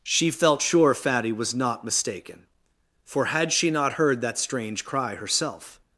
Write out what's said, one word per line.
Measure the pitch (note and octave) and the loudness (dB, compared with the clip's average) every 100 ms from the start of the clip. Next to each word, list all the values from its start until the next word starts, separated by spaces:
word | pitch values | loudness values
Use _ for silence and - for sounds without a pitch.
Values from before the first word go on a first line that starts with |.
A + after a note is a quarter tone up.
She | - - E3 | 0 0 0
felt | - E3 C#3+ | 4 4 4
sure | - E3+ D3+ | 4 6 6
Fatty | B2 C#3+ B2+ A2+ | 4 0 0 0
was | A2 A#2 | -2 -4
not | B2 B2+ A2+ | -2 -2 -2
mistaken, | A#2 - - F#2+ - F2 _ _ _ _ _ _ | -2 -2 -2 -8 -14 -20 _ _ _ _ _ _
for | - C#3 | -6 -2
had | A2+ D#3 E3 | 0 0 0
she | - E3+ | 0 2
not | D3+ C#3 | 2 0
heard | C3 D3+ B2 | 2 2 2
that | A#2+ - | -2 -4
strange | - C3 A2 G#2+ | -4 -4 -6 -8
cry | - C#3 B2 | -4 -4 -4
herself? | G2+ G2+ - D#3 F2 - - _ | -6 -4 -2 -2 -8 -18 -20 _